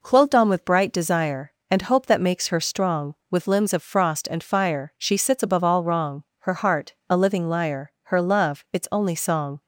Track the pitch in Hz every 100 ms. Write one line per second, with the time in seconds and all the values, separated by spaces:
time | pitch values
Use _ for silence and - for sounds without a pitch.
0 | - 254 285 247 220 185 - 185 196 180
1 | 165 170 156 135 - _ _ - - 262
2 | 254 214 180 180 - 170 - - 185 160
3 | 143 - _ 180 190 196 208 175 - 196
4 | 175 151 - 170 - 196 185 147 139 _
5 | - 202 - 262 - 180 175 180 170 170
6 | 151 139 - _ - 180 202 160 - _
7 | _ 185 196 196 165 170 165 139 143 _
8 | - 180 175 202 165 143 _ 180 - 208
9 | 196 165 - 160 143 143